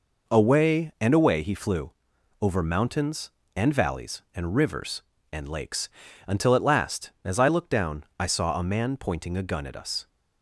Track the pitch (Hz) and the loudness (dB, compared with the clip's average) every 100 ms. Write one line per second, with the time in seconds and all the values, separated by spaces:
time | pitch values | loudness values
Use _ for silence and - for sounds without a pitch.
0 | _ _ _ 110 110 147 160 160 160 _ | _ _ _ 4 6 4 4 0 -4 _
1 | 113 160 151 80 82 98 - 87 67 _ | 4 6 6 2 -2 -4 -2 -2 -4 _
2 | _ _ _ _ 104 92 82 85 123 156 | _ _ _ _ 0 0 0 0 0 0
3 | 147 160 - _ _ 90 135 139 69 65 | -2 -4 -12 _ _ 0 2 2 0 -2
4 | 58 - _ - 85 113 147 67 - - | -10 -14 _ -6 -2 0 0 -2 -10 -12
5 | _ _ _ 78 71 78 - - - - | _ _ _ -10 -8 -8 -8 -8 -10 -14
6 | - - - 98 127 123 117 143 - - | -20 -20 -6 0 4 4 4 0 -2 -8
7 | - _ 95 92 135 170 - 120 82 76 | -14 _ -6 2 2 2 0 -2 0 -4
8 | - - 90 - 85 85 87 104 120 135 | -12 -8 -4 -2 -2 0 -2 -2 -2 -4
9 | - 82 87 90 95 82 69 55 - - | -4 -4 -4 -6 -4 -6 -6 -12 -8 -10
10 | - _ _ _ | -10 _ _ _